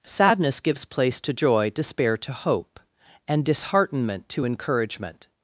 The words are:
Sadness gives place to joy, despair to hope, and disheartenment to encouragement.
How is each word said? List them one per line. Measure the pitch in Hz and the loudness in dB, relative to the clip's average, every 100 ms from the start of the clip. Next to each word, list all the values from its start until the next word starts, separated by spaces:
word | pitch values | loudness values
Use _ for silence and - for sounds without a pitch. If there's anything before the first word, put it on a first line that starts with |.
Sadness | - - 202 214 147 - | -12 4 4 6 0 0
gives | 160 143 | -2 -4
place | - - 127 123 | -6 0 0 0
to | - | -6
joy, | 123 143 110 107 | 0 4 4 2
despair | 127 151 - 120 110 | -2 -6 0 0 0
to | - | -6
hope, | 123 175 104 - - _ _ _ - - | -6 -2 -2 -4 -20 _ _ _ -18 -2
and | 151 | 0
disheartenment | 147 147 - 196 196 139 117 98 - | 2 -2 2 0 2 0 -2 -4 -6
to | - | -4
encouragement. | 123 120 - 123 110 - 95 - - _ | -2 -4 -2 0 -2 -4 -10 -12 -20 _